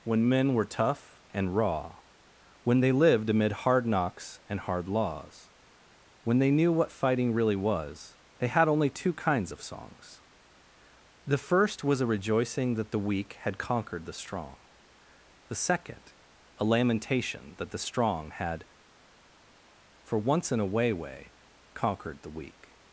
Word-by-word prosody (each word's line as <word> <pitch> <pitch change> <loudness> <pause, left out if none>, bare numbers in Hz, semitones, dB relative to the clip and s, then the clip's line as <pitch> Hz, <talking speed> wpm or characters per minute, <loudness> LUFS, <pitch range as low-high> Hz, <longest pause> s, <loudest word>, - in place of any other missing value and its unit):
When 115 0 +2
men 130 +1 +4
were 110 -2 +2
tough - - -3
and 95 -2 -3
raw, 110 -2 -1 0.6
when 120 +1 +4
they 130 +1 +5
lived 130 -6 +5
amid 110 0 +3
hard 125 +4 +2
knocks 95 -6 -2
and 100 -2 -4
hard 90 -2 -4
laws, 110 +3 -4 0.7
when 120 +2 +3
they 135 0 +5
knew 160 +4 +5
what 165 -1 +2
fighting 125 -3 +1
really 110 -2 +2
was, 95 -8 -4 0.2
they 125 - 0
had 165 +6 +5
only 150 -2 +3
two 180 +7 -2
kinds 140 - 0
of - - -12
songs. - - -14 1.0
The 145 0 +2
first 190 +8 +2
was 140 -1 +2
a 130 - +1
rejoicing 115 +4 0
that 110 -1 -5
the 110 - 0
weak 100 -1 -3
had 100 -1 -4
conquered 110 -9 -4
the - - -11
strong, - - -9 0.9
the - - -8
second - - -2 0.4
a - - -2
lamentation 115 +2 0
that - - -8
the - - -6
strong 75 -2 -1
had, 80 -2 -6 1.4
for 115 - -2
once 140 +10 +1
in 120 - +1
a 100 - 0
way 115 +4 +1
way, 85 -5 -10 0.4
conquered - - -4
the - - -13
weak. - - -15
115 Hz, 150 wpm, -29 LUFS, 105-130 Hz, 1.4 s, they